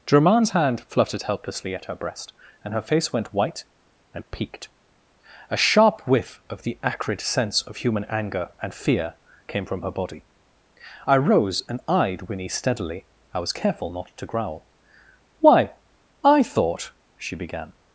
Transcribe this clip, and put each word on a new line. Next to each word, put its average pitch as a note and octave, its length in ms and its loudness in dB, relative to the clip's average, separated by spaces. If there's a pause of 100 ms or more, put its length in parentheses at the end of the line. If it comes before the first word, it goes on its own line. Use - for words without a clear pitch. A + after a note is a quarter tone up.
Germaine's G3 440 6
hand C#3 320 0
fluttered - 420 0
helplessly G2 500 -6
at F2+ 120 -10
her F#2 100 -8
breast - 360 -10 (320)
and G#2 100 -8
her A2 80 -2
face - 300 -2
went A2 220 -4
white A2 300 -2 (500)
and - 180 -12
peaked. - 360 -10 (800)
A A2 80 -2
sharp - 500 4
whiff B2 420 0
of G#2 120 -10
the A#2 220 -6
acrid - 380 -4
sense - 400 -2
of - 160 -16
human A2 280 -2
anger G2 440 -4 (120)
and G2 120 -8
fear F2 400 0 (340)
came G2 180 -6
from F#2 160 -6
her F#2 100 -6
body. F2+ 320 -8 (840)
I C3+ 120 4
rose C3+ 500 2
and A#2+ 200 -6
eyed A2 340 0
Winnie F#2+ 260 -8
steadily. G2 580 -4 (260)
I F#2 80 -4
was - 120 -4
careful F#2+ 400 -2
not F2+ 240 -10
to - 100 -10
growl. G2+ 400 -6 (760)
"Why, D4+ 340 8 (500)
I C#4+ 180 8
thought" E2+ 500 0 (240)
she - 200 -10
began. E2 400 -10 (200)